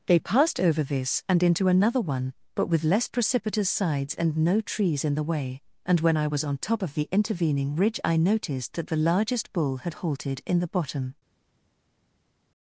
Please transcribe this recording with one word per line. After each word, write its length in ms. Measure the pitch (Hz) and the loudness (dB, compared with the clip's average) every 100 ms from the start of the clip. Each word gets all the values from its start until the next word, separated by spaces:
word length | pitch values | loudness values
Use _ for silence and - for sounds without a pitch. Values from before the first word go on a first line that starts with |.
| - | 4
They 120 | 175 | 2
passed 400 | - 220 320 - | 4 2 2 2
over 240 | 175 156 | 2 2
this 400 | 143 139 131 - - | 0 -2 -2 -4 0
and 140 | 180 | 2
into 240 | 175 170 185 | 4 2 2
another 340 | 185 208 247 | 4 2 0
one, 320 | 170 131 127 - - | -2 -2 -4 -8 -10
but 100 | - | -4
with 180 | - 165 | 0 2
less 240 | 151 208 - | 2 0 0
precipitous 640 | - 226 247 220 214 196 | -2 0 -2 -2 -2 -2
sides 460 | - 180 143 139 | 0 0 0 -2
and 200 | - 165 | -2 0
no 240 | 156 160 208 | 2 2 2
trees 460 | - - 190 147 | -2 -2 0 0
in 100 | 151 | 0
the 80 | 143 | -2
way, 380 | 151 160 131 127 - _ | -2 -4 -4 -8 -16 _
and 140 | - 175 | 0 2
when 180 | 165 156 | 4 2
I 100 | 151 | 0
was 160 | 147 | -2
on 140 | 151 139 | -2 -4
top 240 | - 220 | -2 -2
of 140 | 165 | -2
the 120 | 147 147 | -2 0
intervening 640 | 196 208 175 165 139 139 | 0 0 0 0 0 -2
ridge 240 | 151 208 - | 0 0 0
I 140 | - 160 | 0 2
noticed 560 | 170 220 - 131 - | 2 0 -2 -6 -4
that 140 | - 170 | -8 -2
the 80 | |
largest 580 | 156 156 180 214 247 - | 0 2 2 0 -4 -4
bull 240 | 180 143 131 | -2 -2 -2
had 160 | 175 | -6
halted 500 | - 170 143 135 135 - | -4 -4 -4 -4 -6 -2
in 140 | 175 | -2
the 80 | 175 | 0
bottom. 460 | 185 151 139 131 - _ _ _ _ _ _ _ _ _ _ _ _ _ _ | -4 -4 -6 -6 -10 _ _ _ _ _ _ _ _ _ _ _ _ _ _